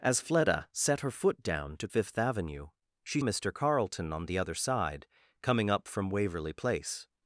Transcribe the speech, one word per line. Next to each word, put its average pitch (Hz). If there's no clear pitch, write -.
As 127
Fleda 101
set -
her 135
foot -
down 78
to 104
Fifth -
Avenue 82
she 147
Mister 107
Carleton 113
on 82
the 90
other 87
side 85
coming 113
up 101
from 98
Waverly 87
Place. -